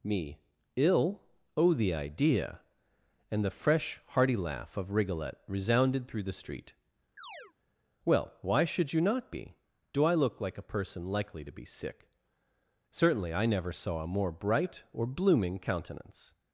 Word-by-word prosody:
"Me 85 Hz, -8 st, -3 dB, 0.4 s
ill? 180 Hz, +6 st, +4 dB, 0.3 s
Oh, 170 Hz, +2 st, +7 dB
the 105 Hz, -, +1 dB
idea!" 75 Hz, -1 st, 0 dB, 0.7 s
And 105 Hz, 0 st, 0 dB
the 100 Hz, -, 0 dB
fresh, 155 Hz, +1 st, +1 dB
hearty 130 Hz, -3 st, +3 dB
laugh 85 Hz, -6 st, -6 dB
of 100 Hz, 0 st, -4 dB
Rigolette 95 Hz, -8 st, -1 dB
resounded 125 Hz, +6 st, +2 dB
through 105 Hz, -3 st, -5 dB
the 95 Hz, -, -4 dB
street. -, -, -10 dB, 1.3 s
"Well, -, -, +3 dB
why -, -, +4 dB
should 170 Hz, -2 st, 0 dB
you 160 Hz, -, +4 dB
not 235 Hz, +7 st, +1 dB
be?" -, -, -11 dB, 0.3 s
"Do 145 Hz, +2 st, +3 dB
I 165 Hz, +2 st, +5 dB
look 140 Hz, -9 st, +2 dB
like 95 Hz, +3 st, -5 dB
a 100 Hz, -, -13 dB
person 95 Hz, -3 st, -4 dB
likely 100 Hz, -6 st, -4 dB
to -, -, -13 dB
be -, -, -14 dB
sick?" -, -, -9 dB, 0.8 s
"Certainly 110 Hz, -, +3 dB
I 105 Hz, +7 st, +1 dB
never 95 Hz, -6 st, 0 dB
saw 80 Hz, -1 st, -3 dB
a 80 Hz, -, -6 dB
more 95 Hz, -1 st, 0 dB
bright 105 Hz, -, -1 dB
or 115 Hz, -, -2 dB
blooming 130 Hz, -, +3 dB
countenance." -, -, -6 dB
105 Hz, 150 wpm, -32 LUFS, 90-145 Hz, 1.3 s, Oh